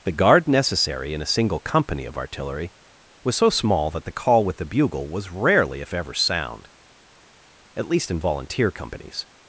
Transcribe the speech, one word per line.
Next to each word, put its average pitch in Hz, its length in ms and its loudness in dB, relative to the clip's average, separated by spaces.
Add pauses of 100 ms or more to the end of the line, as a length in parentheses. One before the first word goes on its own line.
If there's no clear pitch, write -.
The 95 80 -2
guard 107 360 6
necessary 82 640 0
in 76 80 -4
a 76 60 -4
single 104 320 0
company 78 460 -2
of 67 120 -10
artillery 69 560 -8 (500)
was 123 120 0
so 226 160 4
small 80 400 0
that 80 140 -8
the - 60 -10
call 117 320 4
with 92 140 -2
the 82 80 -4
bugle 78 420 0
was 92 240 -6
rarely 92 500 2
if - 120 -8
ever 85 200 -6
sound, 64 560 -4 (1080)
at 147 120 -6
least 160 240 -2
in 85 80 -2
volunteer 80 500 -2
companies. - 560 -12 (220)